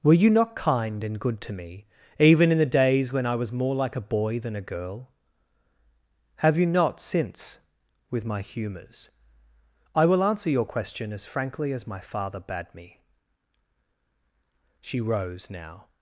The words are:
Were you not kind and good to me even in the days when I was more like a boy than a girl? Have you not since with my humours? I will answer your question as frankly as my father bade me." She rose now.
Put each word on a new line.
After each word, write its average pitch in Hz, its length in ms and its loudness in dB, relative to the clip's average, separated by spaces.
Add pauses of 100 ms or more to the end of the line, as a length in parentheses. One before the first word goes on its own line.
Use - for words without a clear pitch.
Were 147 100 8
you 190 180 6
not 226 240 2
kind 110 480 -2
and 107 160 -6
good 113 220 -4
to - 120 -10
me 90 320 -12 (320)
even 165 340 8
in 160 60 4
the 147 180 2
days 131 380 4
when 127 140 0
I 120 80 0
was 117 160 -4
more 127 240 -2
like 135 200 -4
a 104 140 -6
boy 110 300 0
than 113 160 -6
a 101 120 -8
girl? 92 440 -8 (1300)
Have 156 200 2
you 175 80 4
not 170 340 2
since - 600 -4 (500)
with 113 160 -4
my 104 160 -4
humours? - 680 -10 (800)
I 160 120 6
will 180 180 4
answer 202 260 0
your 127 160 2
question 107 480 -6
as 104 140 -8
frankly 139 460 -6
as 127 160 -8
my 95 120 -10
father 98 380 -8
bade 90 360 -10
me." 85 260 -20 (1800)
She - 180 -6
rose 98 500 -4
now. 87 380 -14 (140)